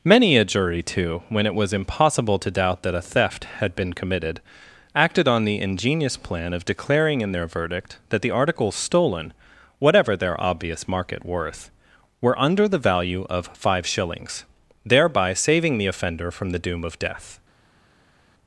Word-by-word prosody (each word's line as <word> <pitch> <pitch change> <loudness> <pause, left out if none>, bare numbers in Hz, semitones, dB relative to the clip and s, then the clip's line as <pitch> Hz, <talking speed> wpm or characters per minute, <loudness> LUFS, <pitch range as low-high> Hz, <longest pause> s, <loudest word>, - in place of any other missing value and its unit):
Many 210 - +8
a 110 -3 +7
jury, 90 -3 0
too, 85 -2 -3
when 105 -2 +1
it 105 - 0
was 105 -1 -1
impossible 105 - +1
to 90 - -4
doubt 90 -1 0
that 90 - -3
a 85 - -4
theft - - 0 0.2
had 90 - -2
been 95 -3 -4
committed, 85 -3 -4 0.5
acted - - +4
on 115 -3 +4
the 105 -1 -1
ingenious 125 - -1
plan 85 -3 -7
of 85 +1 -6
declaring 150 -2 +1
in 100 -3 -3
their 85 -1 -3
verdict 85 +2 -7
that - - -1
the - - 0
articles - - 0
stolen, 155 - 0 0.5
whatever - - +5
their - - -3
obvious 85 -2 -3
market 95 0 -5
worth, 90 -2 -7 0.5
were 125 +1 +2
under 185 +10 +4
the 190 -4 0
value 90 -4 0
of 90 -1 -5
five - - -1
shillings, - - -4 0.4
thereby 95 0 +4
saving 155 - +3
the 100 -1 0
offender 85 -2 -4
from 95 0 -7
the 90 - -3
doom 85 -1 -5
of 85 0 -9
death. - - -8
95 Hz, 165 wpm, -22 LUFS, 90-120 Hz, 0.5 s, Many